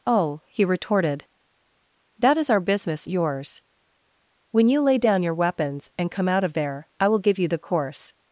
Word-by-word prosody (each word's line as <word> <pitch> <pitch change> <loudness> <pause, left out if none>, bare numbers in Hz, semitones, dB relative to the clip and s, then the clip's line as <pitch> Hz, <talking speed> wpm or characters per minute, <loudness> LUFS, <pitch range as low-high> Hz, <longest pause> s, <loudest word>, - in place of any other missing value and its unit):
"Oh," 165 -11 +1
he 205 - +1
retorted, 180 -5 0 0.9
"that 265 +5 +5
is 310 -3 0
our 215 -3 +5
business, 180 -5 -2
yours. 155 -6 -3 0.9
When 225 0 +5
you 285 +4 +3
lay 270 -2 +4
down 215 -6 +3
your 170 -1 -1
weapons 160 -5 -2
and 175 -1 -2
come 190 -1 -2
out 190 +1 +2
of 170 -4 -2
there, 145 -1 -4
I 195 - +5
will 220 +1 +3
give 200 -1 +1
you 175 -2 +1
the 170 - -1
course." 155 -4 -4
180 Hz, 180 wpm, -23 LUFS, 160-210 Hz, 0.9 s, that